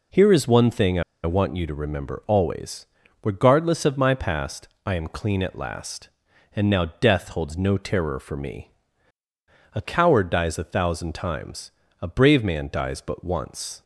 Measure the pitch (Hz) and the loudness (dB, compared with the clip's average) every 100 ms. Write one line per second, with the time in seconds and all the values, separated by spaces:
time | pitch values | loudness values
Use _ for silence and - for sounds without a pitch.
0 | _ - 208 175 120 120 120 - 95 90 | _ 4 6 6 6 4 4 2 0 0
1 | 80 _ 85 92 92 87 80 73 73 73 | -4 _ -2 0 0 -2 -6 -6 -6 -6
2 | 69 - - 104 82 - - - _ _ | -8 -10 0 2 2 -4 -10 -14 _ _
3 | _ _ 110 98 127 147 165 160 156 139 | _ _ -6 4 4 6 2 0 0 2
4 | 131 131 - 78 71 - - _ - 90 | 0 0 -2 -4 -6 -10 -20 _ -6 -4
5 | 82 - 107 98 92 60 65 50 - - | -6 -6 -2 -2 -2 -6 -10 -10 -12 -16
6 | - _ _ _ _ - 104 98 82 - | -18 _ _ _ _ -2 0 2 0 0
7 | 117 92 - - 78 82 95 98 - 101 | 2 2 -2 -8 -6 -2 0 -2 -2 -2
8 | 78 67 - 71 69 55 - _ _ _ | -2 -6 -8 -8 -8 -10 -16 _ _ _
9 | _ _ _ _ _ _ _ - - - | _ _ _ _ _ _ _ -10 -4 2
10 | 175 127 90 87 85 85 87 104 87 82 | 4 4 4 0 -2 -4 -4 -2 -2 -2
11 | 85 - 92 71 50 - - _ _ _ | -6 -6 -6 -6 -10 -16 -18 _ _ _
12 | 87 - 135 147 104 78 71 73 65 69 | -8 4 6 6 2 -2 -4 -4 -4 -6
13 | - - - 85 - - - - | -8 -10 -4 -4 -6 -12 -14 -14